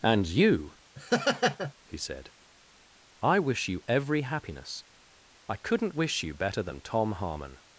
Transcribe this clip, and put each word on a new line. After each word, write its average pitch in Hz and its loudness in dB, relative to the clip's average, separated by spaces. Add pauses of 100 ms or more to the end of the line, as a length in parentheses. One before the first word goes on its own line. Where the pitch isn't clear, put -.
"And 104 6
you," 92 4 (1080)
he - -12
said. 67 -10 (880)
"I 165 4
wish 135 0
you 90 -4
every 143 2
happiness. 127 -8 (640)
I 101 -2
couldn't 214 -2
wish 156 -2
you 78 -6
better 95 -2
than 69 -8
Tom 107 0
Harmon." 76 -6 (220)